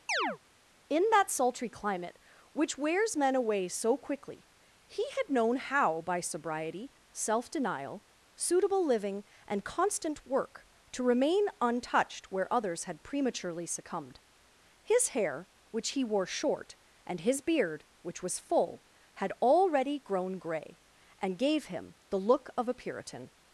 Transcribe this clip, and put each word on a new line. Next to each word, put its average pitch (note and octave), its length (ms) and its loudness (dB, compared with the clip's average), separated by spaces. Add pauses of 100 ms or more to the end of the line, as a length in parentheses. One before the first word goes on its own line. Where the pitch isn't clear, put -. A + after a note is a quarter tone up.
(880)
In D#4 220 4
that G4+ 200 6
sultry B3 380 0
climate, F#3 500 -6 (340)
which D4+ 240 0
wears F4 400 0
men C4+ 180 4
away G#3+ 320 2
so A3+ 300 0
quickly, - 480 -8 (400)
he - 200 -4 (100)
had B4+ 180 -2
known A#3+ 240 4
how, A#3+ 440 0
by F3 180 -2
sobriety, E3 720 -6 (200)
self - 380 -2
denial, E3+ 540 -4 (320)
suitable F#4 500 2
living, G#3 380 0 (240)
and G#3 180 -2
constant E4+ 640 -2
work, A#3+ 400 -2 (240)
to - 120 -4
remain C#4 440 4 (120)
untouched A#3+ 720 0
where F#3+ 220 -2
others G#3 300 -2
had E3 200 -10
prematurely F#3+ 600 -4
succumbed. - 540 -10 (640)
His A#4+ 260 2
hair, E3+ 380 -2 (240)
which A3 180 -2
he C#4 140 -2
wore G#3 240 0
short, - 480 -2 (300)
and F3+ 160 -6
his C4 200 2
beard, F#3+ 440 0 (180)
which - 180 -8
was F3+ 180 -4
full, A3 440 0 (320)
had G3 260 -4
already C#4+ 580 4
grown F#3 380 -2
gray, E3 400 -6 (420)
and F#3+ 200 -2
gave C#4+ 260 2
him G2+ 300 -10 (160)
the G3 80 0
look A3 360 2
of A#3 140 -2
a B3+ 60 -4
Puritan. B2+ 560 -10 (240)